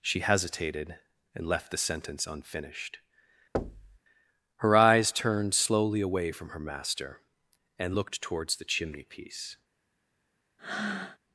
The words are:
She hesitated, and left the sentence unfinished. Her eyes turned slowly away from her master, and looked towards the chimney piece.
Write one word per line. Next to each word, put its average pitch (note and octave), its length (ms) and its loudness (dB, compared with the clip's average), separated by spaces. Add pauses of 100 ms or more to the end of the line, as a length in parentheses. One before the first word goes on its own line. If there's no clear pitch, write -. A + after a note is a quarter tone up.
She - 200 -2
hesitated, E2 720 0 (400)
and E2 120 -4
left E2+ 240 0
the D#2+ 60 -4
sentence - 480 -4
unfinished. D2+ 720 -10 (1600)
Her G#2+ 180 6
eyes A2+ 380 8
turned G#2 420 0
slowly G#2+ 460 2
away F2+ 320 0
from E2 160 -12
her E2+ 100 -10
master, C#2+ 640 -8 (580)
and F2+ 180 -2
looked - 280 -2
towards E2 340 -4
the - 80 -14
chimney D2 400 -6
piece. - 540 -14 (1800)